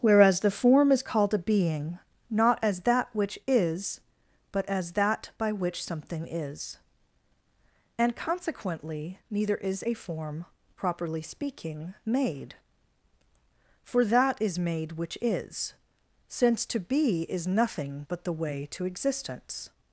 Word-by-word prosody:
Whereas 205 -5 +9
the 205 +1 +3
form 270 +6 +7
is 265 -1 +5
called 215 -5 +2
a - - +5
being, 170 -4 0 0.3
not 225 +1 +5
as 205 -5 +1
that 245 +5 +3
which 205 -2 -1
is, 195 -8 +1 0.5
but 195 -1 -1
as 185 -3 -2
that 210 +3 +1
by 220 -1 0
which 180 -4 -2
something 165 0 -6
is; 155 -3 -6 1.2
and 235 0 +3
consequently 185 - -5
neither 210 -1 +1
is 190 0 -3
a 235 - 0
form, 160 -5 -7 0.3
properly 170 -3 -2
speaking, 165 - -8
made; 255 +4 -1 1.3
for 245 -1 +3
that 245 +2 +4
is 200 -5 0
made 165 -2 -2
which 165 0 -6
is; 240 -1 -2 0.5
since 240 -2 +3
to 230 - -1
be 220 - +1
is 180 -1 -3
nothing 150 -9 0
but 175 +2 -6
the 175 - -2
way 150 -3 -4
to 180 - -5
existence. 270 +10 -4
195 Hz, 135 wpm, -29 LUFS, 165-230 Hz, 1.3 s, Whereas